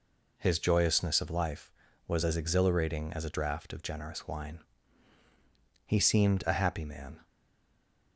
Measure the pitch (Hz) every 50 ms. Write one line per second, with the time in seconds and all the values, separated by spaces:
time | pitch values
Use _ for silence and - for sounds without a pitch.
0 | _ _ _ _ _ _ _ _ - 95 85 - - - 85 87 85 82 - -
1 | - 80 78 - - 80 80 87 85 80 73 - - - _ _ _ _ _ _
2 | _ - 87 82 82 82 80 82 78 82 85 92 92 92 87 87 80 80 80 76
3 | 78 78 85 80 78 78 - 78 76 73 76 73 - - - 80 - - 76 76
4 | 76 78 80 - - - 76 76 73 73 78 80 - _ _ _ _ _ _ _
5 | _ _ _ _ _ _ _ _ _ _ _ _ _ _ _ _ _ _ - 101
6 | - - - 107 101 101 98 92 - 82 87 - 98 90 - 87 78 73 71 69
7 | 67 69 76 - - _ _ _ _ _ _ _ _ _ _ _ _ _ _ _
8 | _ _ _